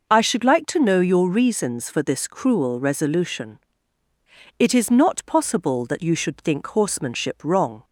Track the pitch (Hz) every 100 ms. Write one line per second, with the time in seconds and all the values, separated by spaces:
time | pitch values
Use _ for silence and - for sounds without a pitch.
0 | _ 220 220 240 247 330 311 349 233 185
1 | 180 185 180 202 247 214 135 120 - 160
2 | 147 131 - - 262 220 127 123 139 143
3 | 147 165 170 - 110 107 _ _ _ _
4 | _ _ _ - - _ 240 247 214 247
5 | 339 - - 320 - 202 151 127 120 147
6 | 165 160 - - - 143 - 220 202 -
7 | 131 123 - - 147 190 139 110 _